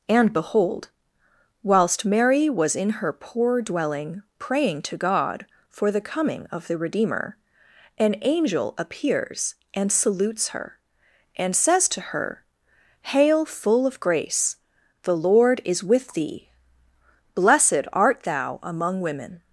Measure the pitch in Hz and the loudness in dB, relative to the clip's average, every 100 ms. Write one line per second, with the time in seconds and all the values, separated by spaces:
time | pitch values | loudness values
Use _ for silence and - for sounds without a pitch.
0 | - 233 220 214 - 220 180 - - _ | 2 4 4 0 0 2 2 -2 -12 _
1 | _ _ _ _ _ _ 196 190 - - | _ _ _ _ _ _ 2 4 4 0
2 | 196 214 247 277 311 214 156 - 202 214 | 0 2 2 2 0 0 0 0 -4 -4
3 | 170 - - 233 240 247 220 170 156 147 | -6 -8 -10 -2 0 0 -2 -4 -4 -6
4 | 151 175 _ _ - 269 262 151 - - | -8 -12 _ _ -4 -2 0 -2 -8 -6
5 | 180 185 143 - - _ _ - 208 208 | -2 0 -2 -6 -14 _ _ -2 -2 -2
6 | 202 311 302 - - 170 - 170 165 190 | -6 -4 -4 -4 -10 -12 -6 -6 -4 -2
7 | 214 - - - _ _ _ _ _ - | 0 -2 -6 -12 _ _ _ _ _ 0
8 | 214 208 254 330 302 156 110 - 170 - | 0 2 0 0 0 0 -4 -6 -10 -4
9 | 294 160 - - - - _ 196 202 - | -2 -2 -4 -8 -8 -10 _ -6 -2 0
10 | - 185 208 220 - - - - _ _ | 0 0 -2 -2 -6 -6 -12 -18 _ _
11 | _ _ _ - 185 185 302 359 - - | _ _ _ -6 -2 0 2 2 2 -2
12 | - - - - _ _ _ _ _ _ | -6 -6 -6 -10 _ _ _ _ _ _
13 | - 277 294 311 311 - 208 233 262 - | -2 4 4 4 0 -4 2 2 2 -2
14 | 180 160 - - - - _ _ _ _ | -2 0 -2 -2 -2 -6 _ _ _ _
15 | - 170 175 214 240 254 - 175 180 247 | -2 0 6 6 6 2 -2 -4 2 2
16 | 262 - 151 - _ _ _ _ _ _ | 2 -6 -6 -8 _ _ _ _ _ _
17 | _ _ _ - 190 294 - 156 - - | _ _ _ 2 4 6 4 2 -2 2
18 | 220 - - 143 127 - - 165 170 190 | 2 2 -4 -6 -6 -10 -8 -4 -4 -2
19 | 170 143 117 175 _ | -6 -6 -12 -18 _